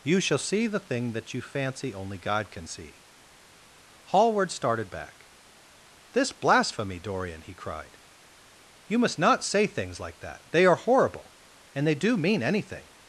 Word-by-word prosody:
You 170 +8 +3
shall 175 -5 +2
see 200 - 0
the 210 -2 -3
thing 120 -6 -5
that 115 - -8
you 125 - -6
fancy 135 -1 -6
only 95 0 -11
God 105 +2 -3
can 80 - -14
see." - - -14 1.0
Hallward 195 -2 +3
started 115 - -2
back. - - -14 0.8
"This - - +1
blasphemy, 95 -5 +2
Dorian!" 90 -4 -8
he - - -17
cried. - - -12 0.9
"You 220 +4 0
must 235 -3 +2
not - - +4
say 205 +1 +3
things 90 - -7
like 85 -4 -12
that. - - -14
They 170 +4 +6
are 175 -3 +8
horrible, 255 +8 +1 0.4
and 140 +3 -1
they 155 - +3
do 215 +10 +1
mean 195 +6 +2
anything." 210 0 -3
140 Hz, 160 wpm, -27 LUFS, -, 1.0 s, are